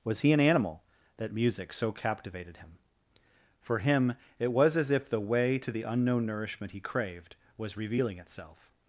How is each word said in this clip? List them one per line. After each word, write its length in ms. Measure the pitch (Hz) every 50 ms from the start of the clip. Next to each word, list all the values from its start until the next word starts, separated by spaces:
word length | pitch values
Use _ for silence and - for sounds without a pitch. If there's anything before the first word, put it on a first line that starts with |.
| _
Was 180 | 117 110 -
he 100 | - 147
an 80 | 156 147
animal 420 | 143 151 170 156 104 85 80 - _ _ _ _ _ _ _
that 160 | - 92 - 104
music 380 | 110 117 120 104 - 90 80
so 200 | - - 117 110
captivated 640 | 104 - - 113 110 - - 104 92 90 87 87 85
him? 200 | - 80 80 82 _ _ _ _ _ _ _ _ _ _ _ _ _ _ _ _ _
For 180 | _ - 117 107
him 340 | 95 143 143 135 127 123 120 - - _ _ _
it 120 | 120 127
was 240 | 117 123 147 160 156
as 140 | 165 147 135
if 200 | 143 131 - -
the 100 | 117 110
way 400 | 101 101 117 120 123 127 135 127
to 120 | - -
the 120 | 110 110 110
unknown 420 | 113 117 123 123 123 123 120 117
nourishment 480 | 110 107 107 107 104 - - 104 92 -
he 60 | 98
craved 560 | 92 - - 131 110 95 87 87 82 - - _ _ _ _ -
was 180 | 110 104 92
revealing 420 | 104 110 104 113 127 131 110 92 90
itself. 520 | 85 - - - 85 80 80 _ _ _ _ _ _